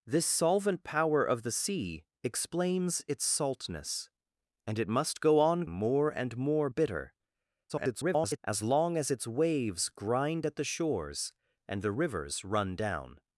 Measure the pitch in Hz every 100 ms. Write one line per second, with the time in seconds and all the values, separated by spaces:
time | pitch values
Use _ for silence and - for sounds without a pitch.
0 | - 151 160 - 165 196 202 180 - 151
1 | 160 151 - 120 117 - - 196 92 80
2 | _ _ 123 - - 165 180 185 180 -
3 | - 143 - - 139 127 - 80 - -
4 | - _ _ _ _ _ - 107 101 117
5 | 156 - 156 151 156 170 170 87 110 139
6 | 151 - 123 113 135 151 143 120 147 85
7 | 65 _ _ _ _ _ _ 147 131 113
8 | 165 156 160 143 - 104 107 143 170 170
9 | 139 135 117 117 165 151 113 87 - -
10 | 104 123 147 165 151 - 143 - 160 107
11 | 73 71 - _ _ _ - 98 101 107
12 | 165 95 71 - 95 104 95 90 104 82
13 | 65 67 _